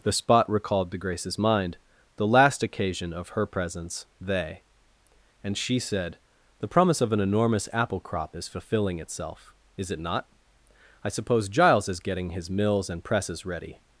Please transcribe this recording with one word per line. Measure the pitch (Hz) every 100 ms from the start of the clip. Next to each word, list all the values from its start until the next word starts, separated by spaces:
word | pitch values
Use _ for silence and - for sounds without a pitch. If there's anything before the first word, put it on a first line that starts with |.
The | 107
spot | - - 117 -
recalled | 104 - 101 87
to | 92
Grace's | 95 87 92 95
mind | 107 107 92 - _ _ _ -
the |
last | 107 123 139 -
occasion | 113 - 98 87 87
of | 82 87
her | -
presence | 104 98 87 85 85 - - _
they, | 92 95 80 82 _ _ _ _ _ _ _ _
and | 101 101
she | - 123
said, | - 101 87 - _ _ _ _
"The | -
promise | 175 180 156
of | 117
an | 107
enormous | 98 104 117 107 -
apple | 113 120 92
crop | - 82 78
is | 85 -
fulfilling | 92 - 110 98 87
itself, | 78 - 80 80 - _ _ -
is | 92
it | 80
not? | 85 110 - _ _ _ _ _ - _
I | 127
suppose | - 113 117 98
Giles | 113 175 120 101
is | 87
getting | - 92 90
his | 90 85
mills | 95 104 101 92
and | 85
presses | - 107 - 82
ready." | 92 85 82 - _ _